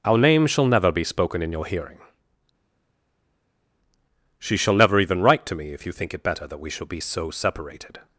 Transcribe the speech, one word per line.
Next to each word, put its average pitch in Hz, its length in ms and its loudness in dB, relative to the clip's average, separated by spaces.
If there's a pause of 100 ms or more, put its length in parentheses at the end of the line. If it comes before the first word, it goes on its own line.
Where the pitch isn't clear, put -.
Our 113 140 4
name 156 300 4
shall 143 180 2
never 104 260 4
be 85 120 -2
spoken 85 400 -2
in 82 80 -4
your 80 140 -6
hearing. 78 320 -8 (2500)
She - 160 -4
shall 101 200 0
never 101 260 6
even 90 220 0
write 143 240 4
to 92 100 -8
me 76 160 -12
if - 120 -14
you 90 60 -8
think - 240 -10
it 87 80 -12
better 82 240 -4
that 76 140 -14
we 78 100 -10
shall - 160 -10
be 82 140 -10
so 82 320 -8
separated." - 680 -8 (200)